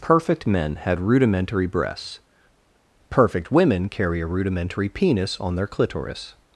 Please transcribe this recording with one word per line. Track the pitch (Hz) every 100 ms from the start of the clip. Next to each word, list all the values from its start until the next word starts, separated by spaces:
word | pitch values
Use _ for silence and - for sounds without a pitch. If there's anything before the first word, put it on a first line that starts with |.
Perfect | - 160 165 160 -
men | 95 76 73
had | - 87
rudimentary | 95 131 123 95 92 101 92
breasts. | 90 53 - - - _ _ _ _ _ _ _ _ _
Perfect | - 113 90 85
women | 143 180 92 95
carry | - 90 85
a |
rudimentary | 82 92 95 90 87 - 98
penis | - 190 107 95 -
on | 98
their | 87 101
clitoris. | - 123 80 60 - - _ _